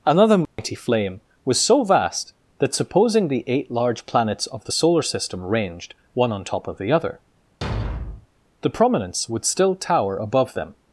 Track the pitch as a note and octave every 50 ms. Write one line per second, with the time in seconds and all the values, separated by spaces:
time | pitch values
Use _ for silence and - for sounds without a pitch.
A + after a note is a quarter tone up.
0 | _ D3+ D3+ F3+ G#3+ A3 G#3+ F#3 D#3 - _ - - - - - - - A#2 A2
1 | G2+ F#2+ F#2 G2+ _ _ _ _ _ C3 B2 - - - A3+ C#4+ B3+ F#3 F#3+ C3+
2 | F#2 E2+ - - - - _ _ _ _ _ _ - B2+ - - - - - F3
3 | A3 A#3+ G#3 A3+ G3 D3 C3+ A#2+ - - A#2+ C#3+ - _ B2 A#2 A#2+ B2 A2+ -
4 | - - - B2 A2+ A2 G2+ - - - - - _ - - - - E3 F3 D#3+
5 | C#3 - - G2+ - - - F#2 F2+ F#2 A2 A2+ G#2 F2+ E2+ F2 - - - _
6 | _ _ _ B2 B2 A#2+ G#2+ G2 F#2+ - - F#2 - - - - F#2+ G#2+ D3 E3
7 | - - - - _ _ _ _ _ _ _ _ - - - - - - - -
8 | - - - - _ _ _ _ _ _ _ _ - - - - A3 B3+ A#3 D3+
9 | G2 F2+ - - - - A2+ A2 - - - - F#3 F#3+ F#3 F#3+ - - F3 D3+
10 | G#2+ G2 G2 - A2 G#2+ A#2+ - E3 D#3+ - F#3+ D#3+ E3 - _ _ _